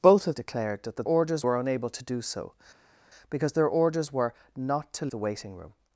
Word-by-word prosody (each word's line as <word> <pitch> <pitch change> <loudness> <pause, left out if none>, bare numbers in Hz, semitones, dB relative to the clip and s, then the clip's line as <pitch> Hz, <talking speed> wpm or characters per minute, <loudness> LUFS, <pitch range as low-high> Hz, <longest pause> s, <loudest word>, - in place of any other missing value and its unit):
Both 190 +2 +10
of 165 -6 -1
declared 110 -5 -4
that 115 - -6
orders 165 -4 +3
were 125 0 +3
unable 125 -1 -1
to 125 - -8
do 125 -1 -4
so, 125 +2 -5 0.8
because 150 -1 0
their 155 -1 +5
orders 165 -2 +2
were 120 -2 0 0.2
not 140 +3 -2
to 155 - -3
the 115 - -8
waiting 105 -2 -5
room. - - -17
130 Hz, 190 wpm, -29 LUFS, 120-155 Hz, 0.8 s, Both